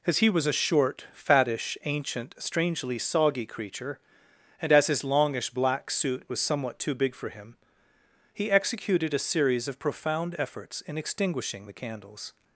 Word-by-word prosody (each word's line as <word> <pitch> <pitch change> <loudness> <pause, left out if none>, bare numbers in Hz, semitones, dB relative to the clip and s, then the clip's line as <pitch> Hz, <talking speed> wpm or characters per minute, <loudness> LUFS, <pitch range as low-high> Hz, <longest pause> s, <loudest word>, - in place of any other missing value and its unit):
As 175 - +3
he 225 0 +6
was 165 -7 +1
a 150 - +2
short, 140 -4 +2
fattish, 130 -5 +3
ancient, 145 -5 -4
strangely 165 -7 -1
soggy 150 -3 +2
creature 110 -3 -8 0.6
and 160 - -2
as 145 -1 +9
his 150 -3 +1
longish 140 -2 +2
black 130 +2 -1
suit 130 -4 0
was 125 - -4
somewhat 140 -5 -1
too 145 - -2
big 135 -1 -1
for - - -7
him, 105 +2 -16 0.8
he 205 0 -3
executed 195 -6 +2
a 140 - +2
series 135 -5 +1
of 140 0 -7
profound 155 +3 -3
efforts 145 - -6
in 150 - -9
extinguishing 155 - -3
the 100 - -15
candles. 105 -3 -10
140 Hz, 160 wpm, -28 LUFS, 125-160 Hz, 0.8 s, as